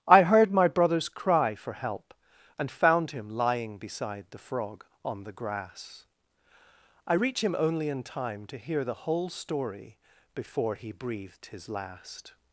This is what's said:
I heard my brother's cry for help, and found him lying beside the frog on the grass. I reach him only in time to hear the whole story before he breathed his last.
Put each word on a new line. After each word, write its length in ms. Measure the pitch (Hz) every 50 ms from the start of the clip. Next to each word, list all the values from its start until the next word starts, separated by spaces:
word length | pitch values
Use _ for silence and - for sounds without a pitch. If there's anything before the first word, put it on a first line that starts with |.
| _
I 160 | - 180 196 180
heard 280 | 165 220 220 226 190
my 160 | 196 190 180
brother's 420 | 175 - 180 175 165 170 165 - -
cry 460 | _ - - 196 175 160 135 110 107
for 180 | - - 120 107
help, 400 | - - 117 101 - _ _ - _ _ _ _ _ _ _ _
and 120 | - 147 135
found 420 | - - - 165 165 170 165 147
him 240 | 147 131 104 104 110
lying 420 | 117 120 120 123 120 117 110 104
beside 480 | 95 110 101 - - 131 107 104 101 95 _
the 60 | -
frog 460 | 110 - - 131 127 110 101 107 - - _ _ _ _
on 200 | 131 113 101 98
the 80 | 107
grass. 760 | 95 - 123 104 104 101 95 92 - - - - - - _ _ _ _ _ _ _ _ _ _ _ _ _ _ _ _ _ _ _ _ _
I 80 | - 170
reach 300 | 175 226 262 254 - 226
him 120 | 196 165
only 320 | - 160 160 165 160 156 151
in 140 | 139 131 123
time 440 | - - 147 127 117 107 104 104
to 100 | 101 -
hear 260 | 113 - 143 165 147 131
the 100 | 120 113
whole 360 | - - 165 160 170 180 175
story 680 | - - - - 165 143 131 110 98 101 110 110 110 _ _ _ _ _ _ _ _
before 400 | - 117 - - 143 120 113 104
he 160 | - - 110
breathed 560 | 104 92 127 123 113 101 98 92 - _ -
his 220 | - - 95 - -
last. 640 | 107 98 98 92 92 92 - - - - _ - - _ _ _